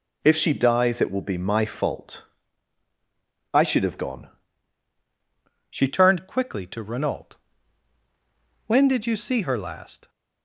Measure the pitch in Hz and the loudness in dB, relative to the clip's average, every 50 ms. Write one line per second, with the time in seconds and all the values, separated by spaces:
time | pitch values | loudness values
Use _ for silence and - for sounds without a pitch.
0 | _ _ _ _ _ 156 156 - - 170 139 104 120 120 117 120 123 123 117 - | _ _ _ _ _ 4 4 4 2 0 2 2 2 2 4 4 2 0 2 0
1 | 113 - 95 98 85 - 92 87 92 98 104 110 110 - - - 101 82 67 - | 0 0 0 -4 -4 -4 -4 -4 -2 0 0 0 -2 -2 -4 -4 -2 -2 -2 -6
2 | - - - - - _ _ _ _ _ _ _ _ _ _ _ _ _ _ _ | -10 -14 -14 -14 -14 _ _ _ _ _ _ _ _ _ _ _ _ _ _ _
3 | _ _ _ _ _ _ _ _ _ _ - 143 160 - - 123 95 92 - - | _ _ _ _ _ _ _ _ _ _ 2 2 2 4 2 2 2 0 -2 -4
4 | 80 67 65 67 71 - _ _ _ _ _ _ _ _ _ _ _ _ _ _ | -6 -6 -6 -10 -14 -20 _ _ _ _ _ _ _ _ _ _ _ _ _ _
5 | _ _ _ _ _ _ _ _ _ _ _ _ _ _ - - 269 - - - | _ _ _ _ _ _ _ _ _ _ _ _ _ _ -2 -2 -2 0 4 4
6 | 185 185 190 175 - - - 254 254 254 - 107 92 90 - 117 104 98 117 127 | 4 4 4 2 -4 -4 -4 -4 -4 -2 -6 -8 -8 -6 -8 -10 -8 -6 -6 -4
7 | 151 143 95 - - _ - _ _ _ _ _ _ _ _ _ _ _ _ _ | -4 -4 -4 -6 -12 _ -20 _ _ _ _ _ _ _ _ _ _ _ _ _
8 | _ _ _ _ _ _ _ _ _ _ _ _ _ - 214 262 277 269 262 240 | _ _ _ _ _ _ _ _ _ _ _ _ _ 0 2 4 4 4 2 0
9 | 202 233 226 - - - 254 240 175 139 127 107 92 85 82 80 - - - - | 0 -2 -4 -4 -2 -2 -2 -2 0 -2 -2 -4 -4 -6 -10 -10 -12 -16 -18 -20
10 | - _ _ _ _ _ _ _ | -20 _ _ _ _ _ _ _